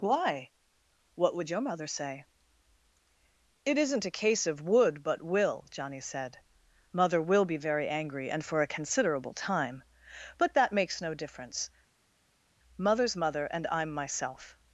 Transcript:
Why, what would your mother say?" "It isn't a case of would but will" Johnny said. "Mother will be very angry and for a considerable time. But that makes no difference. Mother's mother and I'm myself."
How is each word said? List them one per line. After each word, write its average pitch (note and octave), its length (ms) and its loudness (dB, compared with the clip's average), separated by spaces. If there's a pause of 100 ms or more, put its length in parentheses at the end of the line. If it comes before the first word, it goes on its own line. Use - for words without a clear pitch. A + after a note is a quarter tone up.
Why, G3 480 0 (640)
what E3+ 220 2
would E3 160 -4
your F#3 100 -2
mother E3+ 240 -6
say?" C#3 400 -8 (1400)
"It C#4 120 2
isn't C4+ 300 2
a - 120 -6
case A3 280 2
of D3+ 120 -2
would E3 440 4
but D#3 180 -2
will" E3+ 480 0
Johnny C#3 320 -8
said. C3+ 380 -8 (520)
"Mother F3+ 300 4
will F#3+ 240 6
be E3 120 -2
very D3+ 300 0
angry C#3 440 -4
and D#3 120 -2
for D#3 200 2
a - 120 -2
considerable D3+ 600 0
time. C3+ 480 -2 (540)
But F4 160 2
that B3+ 180 6
makes G3+ 300 0
no D#3+ 140 -4
difference. C3 540 -10 (1080)
Mother's A3 380 2
mother D3+ 300 0
and E3 240 -4
I'm D#3+ 240 -2
myself." C#3 680 -8 (140)